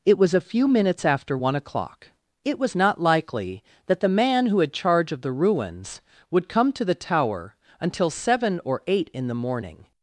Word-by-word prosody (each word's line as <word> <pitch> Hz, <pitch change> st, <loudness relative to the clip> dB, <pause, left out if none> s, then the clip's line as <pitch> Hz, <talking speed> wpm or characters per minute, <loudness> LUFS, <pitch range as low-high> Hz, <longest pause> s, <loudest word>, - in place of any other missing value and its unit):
It 205 Hz, -1 st, +6 dB
was 190 Hz, -2 st, +4 dB
a 185 Hz, -, +4 dB
few 240 Hz, +9 st, 0 dB
minutes 200 Hz, -10 st, +2 dB
after 140 Hz, -2 st, +1 dB
one 130 Hz, +2 st, 0 dB
o'clock. 145 Hz, -, -8 dB, 0.3 s
It 290 Hz, 0 st, -1 dB
was 255 Hz, -8 st, -2 dB
not 195 Hz, -1 st, +3 dB
likely 155 Hz, -, 0 dB, 0.2 s
that 185 Hz, -1 st, +1 dB
the 200 Hz, -, +2 dB
man 250 Hz, +5 st, +3 dB
who 205 Hz, -4 st, +2 dB
had 150 Hz, -3 st, +1 dB
charge 170 Hz, -3 st, +2 dB
of 150 Hz, -5 st, -7 dB
the 135 Hz, -2 st, -4 dB
ruins 125 Hz, -, -2 dB, 0.3 s
would 180 Hz, +1 st, +1 dB
come 235 Hz, +5 st, +3 dB
to 240 Hz, -, -4 dB
the 180 Hz, -, +1 dB
tower 110 Hz, -, -2 dB, 0.2 s
until 170 Hz, +1 st, -1 dB
seven 225 Hz, -, 0 dB
or 130 Hz, 0 st, -3 dB
eight 195 Hz, +2 st, 0 dB
in 130 Hz, -1 st, -6 dB
the 120 Hz, -, -4 dB
morning. 120 Hz, -8 st, -6 dB
170 Hz, 200 wpm, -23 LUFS, 130-205 Hz, 0.3 s, It